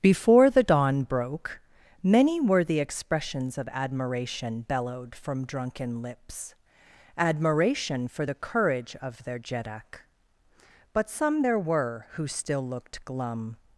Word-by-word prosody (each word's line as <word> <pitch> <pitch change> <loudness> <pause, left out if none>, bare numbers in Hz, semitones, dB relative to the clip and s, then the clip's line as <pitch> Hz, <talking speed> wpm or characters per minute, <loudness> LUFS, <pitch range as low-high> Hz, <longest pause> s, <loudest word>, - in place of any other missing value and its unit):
Before 225 +8 +8
the 260 -2 +6
dawn 140 - +4
broke 130 +5 -5 0.4
many 260 - +5
were 190 -8 +5
the 160 -2 0
expressions 145 -3 -4
of 140 - -6
admiration 125 -3 -4
bellowed 125 0 -5
from 130 -2 -6
drunken 125 -2 -7
lips 120 -1 -11 0.6
admiration 160 - +1
for 150 +5 -5
the 145 -1 -3
courage 130 - -1
of 130 -2 -12
their 125 0 -7
jeddak; 115 -2 -10 0.9
but 215 0 0
some 300 +4 0
there 235 -4 +2
were 140 - -2
who 155 -2 -5
still 140 -1 -3
looked 125 -1 -11
glum. 115 -4 -7
135 Hz, 125 wpm, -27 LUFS, 125-170 Hz, 0.9 s, Before